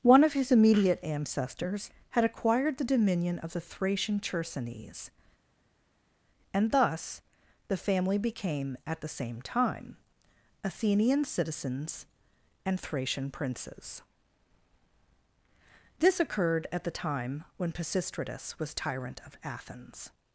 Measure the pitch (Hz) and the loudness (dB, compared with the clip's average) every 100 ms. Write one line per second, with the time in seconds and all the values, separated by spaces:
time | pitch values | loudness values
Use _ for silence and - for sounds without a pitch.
0 | 240 269 302 277 254 240 220 214 190 - | 10 10 8 4 6 8 8 8 4 2
1 | - 151 147 - 127 - 180 202 - - | -2 -4 -2 -4 -4 -4 -4 -4 -8 -18
2 | _ - 226 - 226 240 285 269 247 262 | _ 0 0 0 2 2 0 -2 0 4
3 | 208 175 175 175 165 175 - - 190 196 | 4 2 0 -2 -4 -8 -8 -4 -2 0
4 | - 208 - 175 165 - 120 110 - - | 0 -2 -2 -4 -4 -6 -6 -8 -14 -14
5 | - _ _ _ _ _ _ _ _ _ | -16 _ _ _ _ _ _ _ _ _
6 | _ _ _ _ _ 196 220 277 180 160 | _ _ _ _ _ 0 4 4 4 0
7 | - - _ _ _ _ - 190 - 190 | -10 -14 _ _ _ _ -6 -2 0 0
8 | 185 202 226 - 185 147 139 127 - 160 | 2 0 -2 -4 -4 -2 -4 -6 -8 -6
9 | 151 - 117 120 - - 233 85 50 - | -8 -6 -6 -6 -4 0 0 -2 -12 -18
10 | _ _ _ _ _ _ 190 - 214 202 | _ _ _ _ _ _ -8 -2 2 4
11 | 226 285 285 - 160 - 135 127 156 - | 4 2 0 -2 -2 -4 -6 -4 -6 -10
12 | - _ _ _ _ _ 190 185 - 143 | -18 _ _ _ _ _ -4 -4 -2 -4
13 | 127 - 139 - 127 123 - - - - | -2 -4 -6 -4 -6 -4 -10 -14 -16 -16
14 | - _ _ _ _ _ _ _ _ _ | -20 _ _ _ _ _ _ _ _ _
15 | _ _ _ _ _ _ _ - _ _ | _ _ _ _ _ _ _ -20 _ _
16 | 349 - 214 - 170 165 156 175 175 - | 4 4 -2 2 2 2 0 -4 -4 -4
17 | 165 139 123 143 - - 170 165 165 190 | -4 -2 -2 -6 -10 -6 -4 -4 -2 -2
18 | - - 143 113 - - 151 - 156 131 | -2 -6 -6 -8 -12 -8 -8 -4 -6 -4
19 | 127 139 - - 151 117 - - 123 - | -8 -12 -18 -12 -10 -10 -12 -16 -16 -18
20 | - _ _ | -18 _ _